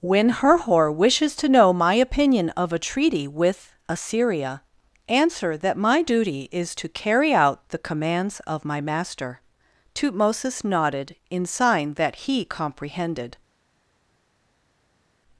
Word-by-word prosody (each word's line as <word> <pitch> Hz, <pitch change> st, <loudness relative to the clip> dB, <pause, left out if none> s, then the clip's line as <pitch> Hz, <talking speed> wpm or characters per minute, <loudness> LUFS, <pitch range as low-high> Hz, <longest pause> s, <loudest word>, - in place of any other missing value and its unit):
"When 200 Hz, +6 st, +4 dB
Herhor 245 Hz, -, +4 dB
wishes 255 Hz, -, +3 dB
to 300 Hz, 0 st, -1 dB
know 225 Hz, -8 st, +8 dB
my 175 Hz, 0 st, +3 dB
opinion 255 Hz, -, +2 dB
of 180 Hz, -1 st, -2 dB
a 170 Hz, -, -1 dB
treaty 270 Hz, -, -1 dB
with 175 Hz, +6 st, -2 dB, 0.2 s
Assyria, 165 Hz, -, -3 dB, 0.4 s
answer 235 Hz, -, +1 dB
that 190 Hz, +3 st, -2 dB
my 230 Hz, -, +3 dB
duty 220 Hz, -, -1 dB
is 175 Hz, -1 st, -5 dB
to 165 Hz, -, -8 dB
carry 235 Hz, -, +2 dB
out 140 Hz, -2 st, +2 dB
the 165 Hz, -, -6 dB
commands 170 Hz, +5 st, -4 dB
of 155 Hz, -1 st, -6 dB
my 150 Hz, 0 st, -5 dB
master." 145 Hz, -5 st, -6 dB, 0.5 s
Tutmosis 250 Hz, -2 st, -1 dB
nodded 155 Hz, -6 st, -2 dB
in 180 Hz, 0 st, -4 dB
sign 170 Hz, -8 st, +1 dB
that 160 Hz, -, -1 dB
he 260 Hz, -8 st, -3 dB
comprehended. 145 Hz, -3 st, -7 dB
180 Hz, 125 wpm, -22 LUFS, 155-235 Hz, 0.5 s, know